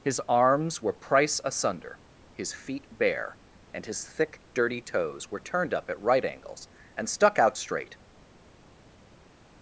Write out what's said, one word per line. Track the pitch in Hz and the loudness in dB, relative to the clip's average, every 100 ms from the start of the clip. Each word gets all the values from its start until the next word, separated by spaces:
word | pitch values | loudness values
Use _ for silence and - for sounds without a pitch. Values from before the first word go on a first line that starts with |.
His | 143 131 - | -2 -2 2
arms | 120 127 139 165 - | 4 6 4 0 -2
were | 107 | -4
price | - - 135 151 - | -4 4 4 4 0
asunder, | - - 113 87 60 - - - - | -4 -2 -2 -2 -10 -18 -20 -20 -18
his | - 95 | -10 -10
feet | - - 135 - | -10 -10 -10 -12
bare, | - 104 80 55 - - - - | 0 0 2 -8 -14 -20 -20 -14
and | - | -12
his | 101 104 - | -10 -10 -10
thick, | - 156 - - | -2 -2 -2 -8
dirty | - 117 123 | 0 0 -2
toes | - 101 82 71 - | -4 -2 -2 -6 -10
were | 101 | -12
turned | - 180 156 | -4 -4 -2
up | 90 - | -4 -4
at | 90 | -4
right | 104 131 | 2 2
angles | 92 65 - - - - - - | 2 -8 -16 -16 -18 -20 -14 -8
and | 110 | -8
stuck | - 208 202 | 4 4 6
out | 113 - | 4 2
straight. | - 80 65 - - - - - - - - - - - - - - - - - | -6 -6 -6 -18 -20 -20 -20 -20 -20 -20 -20 -20 -20 -20 -20 -20 -20 -20 -20 -20